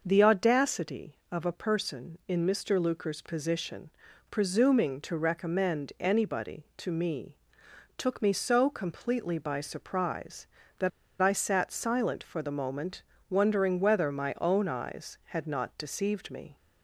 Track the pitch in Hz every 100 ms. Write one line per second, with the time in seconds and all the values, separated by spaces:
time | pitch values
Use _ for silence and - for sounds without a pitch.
0 | 180 196 208 202 226 247 277 - - 113
1 | 76 - _ 175 170 - - 214 - 131
2 | 131 160 - 175 170 196 - 190 170 165
3 | 160 151 - 165 151 165 - 101 - _
4 | - - _ - 190 190 262 254 156 135
5 | - 160 160 170 165 180 185 156 143 -
6 | 180 220 214 120 - 151 - - - 165
7 | 175 139 - - _ _ - - - -
8 | 254 - 208 196 - 240 269 - 185 -
9 | - 247 - 165 147 143 147 147 - 185
10 | 175 98 - - - _ _ _ 185 _
11 | _ - 190 196 - 190 - - 233 247
12 | 196 131 - 170 143 143 135 139 170 -
13 | _ _ _ 190 208 208 190 180 202 214
14 | 147 139 139 - 175 196 196 123 - -
15 | - - _ 165 151 139 120 - 147 -
16 | 202 208 - 131 135 - _ _